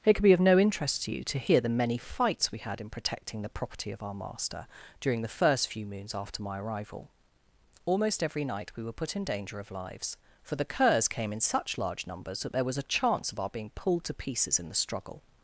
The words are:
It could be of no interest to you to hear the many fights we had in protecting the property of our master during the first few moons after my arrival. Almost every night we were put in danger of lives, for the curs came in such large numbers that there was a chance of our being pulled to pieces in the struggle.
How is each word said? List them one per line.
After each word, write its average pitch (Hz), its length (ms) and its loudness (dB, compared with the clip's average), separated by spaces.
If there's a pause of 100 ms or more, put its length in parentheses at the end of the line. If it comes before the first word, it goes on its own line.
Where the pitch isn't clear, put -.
It 214 100 8
could 202 100 4
be 202 100 12
of 175 60 8
no 185 180 8
interest 190 460 2
to - 80 -4
you 127 140 -4
to - 140 -4
hear 139 220 6
the 117 80 0
many 120 300 2
fights - 540 0
we - 60 -8
had 104 220 -6
in 107 80 -8
protecting - 540 -6
the 104 80 -6
property - 420 -8
of - 100 -10
our 101 120 -6
master 95 520 -8 (340)
during 123 200 2
the 113 80 -4
first 147 400 2
few 107 180 -8
moons 101 280 -10
after 104 280 -6
my 98 160 -4
arrival. 104 520 -8 (760)
Almost 202 400 0
every 151 200 -2
night 107 320 -4
we 117 80 -6
were 113 100 -6
put - 220 -6
in 202 80 -2
danger 101 360 -4
of 98 100 -12
lives, - 460 -8 (260)
for - 140 -4
the 139 80 -2
curs 170 440 4
came 107 240 -2
in 107 80 -4
such - 360 -2
large 92 300 -4
numbers 92 360 -8
that 127 100 -4
there 131 120 2
was 127 140 -2
a 139 40 -2
chance - 480 0
of - 80 -8
our 98 120 -2
being 110 260 -8
pulled 175 280 0
to 143 100 -6
pieces - 440 -2
in 85 120 -4
the - 40 -12
struggle. - 480 -4 (220)